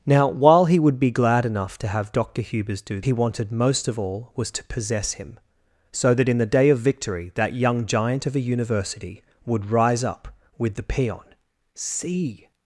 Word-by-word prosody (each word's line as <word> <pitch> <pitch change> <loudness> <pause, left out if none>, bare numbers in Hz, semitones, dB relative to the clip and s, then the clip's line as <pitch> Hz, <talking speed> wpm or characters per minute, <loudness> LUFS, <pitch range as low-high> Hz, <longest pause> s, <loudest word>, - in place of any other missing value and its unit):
Now, 140 -1 +6
while 155 +7 +7
he 175 +1 +5
would 150 -5 +3
be 130 -2 +3
glad 120 0 +3
enough 100 -5 -4
to - - -5
have 105 0 -4
Doctor 115 0 -2
Hubers 105 -2 -5
do 105 -2 -8
he 135 - +1
wanted 120 -2 -2
most 130 +3 +1
of 125 -4 -4
all 105 +4 -7
was 120 -4 -4
to - - -6
possess 110 -3 -3
him, - - -15 0.5
so 125 -2 +3
that 130 +1 +2
in 120 -1 +2
the 115 - +2
day 130 +6 +5
of 145 - +5
victory 90 -8 -3
that 110 +1 -1
young 120 -2 0
giant 120 +7 -1
of 145 - -3
a 140 - 0
university 120 -5 -4 0.2
would 110 -3 -3
rise 115 +2 +3
up 125 - -7 0.2
with 115 -4 -3
the - - -7
peon: 120 - -4 0.4
"See! 160 - -5
120 Hz, 195 wpm, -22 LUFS, 110-130 Hz, 0.5 s, while